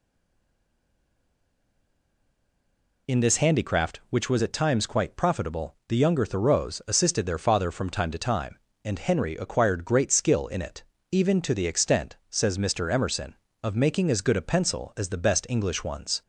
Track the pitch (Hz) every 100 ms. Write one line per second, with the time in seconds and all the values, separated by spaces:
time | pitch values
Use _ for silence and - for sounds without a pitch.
0 | _ _ _ _ _ _ _ _ _ _
1 | _ _ _ _ _ _ _ _ _ _
2 | _ _ _ _ _ _ _ _ _ _
3 | - 123 117 - 151 147 - 90 82 -
4 | _ 123 - 127 110 - 156 120 - 113
5 | 90 - 175 - 80 80 80 _ - 117
6 | 151 160 107 95 117 110 64 - - -
7 | 175 - 90 80 - 107 87 - 92 -
8 | 85 80 - 104 65 - _ _ 110 98
9 | - 175 85 80 95 - 113 90 85 123
10 | 127 - - 107 69 90 73 - - _
11 | _ 185 185 190 165 110 87 - - 117
12 | 64 - _ - 107 92 98 - 85 123
13 | 95 - 69 - _ _ 113 101 147 175
14 | 175 107 131 98 - 160 - 65 65 -
15 | 92 87 104 92 - 120 98 80 85 71
16 | 69 -